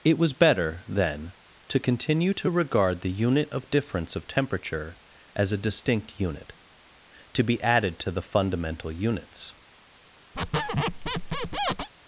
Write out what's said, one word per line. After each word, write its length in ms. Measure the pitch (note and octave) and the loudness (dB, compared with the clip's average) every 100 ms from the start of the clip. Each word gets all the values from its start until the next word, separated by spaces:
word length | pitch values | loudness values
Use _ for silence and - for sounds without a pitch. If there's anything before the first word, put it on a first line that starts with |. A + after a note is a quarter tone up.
It 140 | D3+ D#3+ | 2 4
was 160 | E3 | 2
better, 500 | - E3 G2 E2 F2 - | 6 6 6 0 -2 -4
then, 460 | G2+ E2+ D2 E2 - - - - | 0 0 -2 -10 -14 -20 -20 -2
to 120 | B2+ | 0
continue 540 | - A#2+ - D#3 F3+ | 2 0 2 2 2
to 200 | G3 - | 0 0
regard 500 | E3+ D3+ A2+ F#2+ F2 | 0 2 4 4 2
the 100 | F#2 | -2
unit 380 | F#2+ A#2 C#3 D3+ | 0 2 4 2
of 200 | C3+ - | -6 0
difference 460 | C#3+ - F#2 D#2+ | 0 0 -4 -4
of 140 | F2+ - | -8 -2
temperature 680 | - C3+ F#2 - D#2 D#2 E2+ - - - | -2 0 -4 -4 -6 -8 -14 -20 -20 -8
as 160 | - G2+ | -2 0
a 60 | G2+ | 2
distinct 640 | G#2+ - - A2+ - - | 0 0 0 0 -2 -4
unit, 320 | F2+ C#2+ - - - - - - - - - | -4 -4 -12 -20 -20 -20 -20 -20 -20 -20 -4
to 100 | - | 0
be 180 | A2+ A#2 | 2 2
added 380 | A2+ A#2+ G2 D#2+ | 4 4 2 -2
to 100 | - | -4
the 100 | F2+ | -4
fundamental 680 | - G#2 G2 F2+ E2 E2 D#2+ | 0 0 2 -2 -4 -4 -8
units. 600 | D#2+ A2 G2+ - - - - - - - - - - - - - - G#5+ G4 A4+ - B4 A#4+ - C#5 B4 - F#5+ - G#5 - | -4 -2 -4 -8 -12 -14 -14 -20 -20 -20 -20 -20 -20 -14 -8 -4 -2 -2 -2 -2 -4 -6 -6 -4 -6 -4 -4 -4 -4 -10 -14